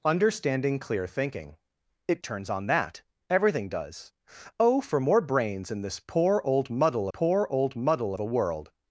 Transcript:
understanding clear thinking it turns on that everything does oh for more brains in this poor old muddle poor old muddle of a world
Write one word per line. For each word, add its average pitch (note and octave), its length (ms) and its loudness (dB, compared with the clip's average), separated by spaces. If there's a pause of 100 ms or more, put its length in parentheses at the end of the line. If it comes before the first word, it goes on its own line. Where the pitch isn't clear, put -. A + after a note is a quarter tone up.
understanding C#3+ 760 2
clear G2+ 260 -2
thinking F2+ 520 -6 (500)
it F3 160 0
turns G2+ 320 -8
on G2 180 -4
that A#2+ 360 -2 (260)
everything F3+ 400 2
does D#2+ 420 -8 (480)
oh B3 220 4
for - 180 0
more F3 220 4
brains A2+ 500 -2
in G2+ 80 -4
this G2 220 -8
poor F#3 420 2
old C3+ 260 0
muddle A#2+ 380 2
poor F3+ 420 0
old C3+ 260 -2
muddle A#2+ 380 0
of F#2+ 80 -4
a G#2 60 -2
world G2 480 -2 (180)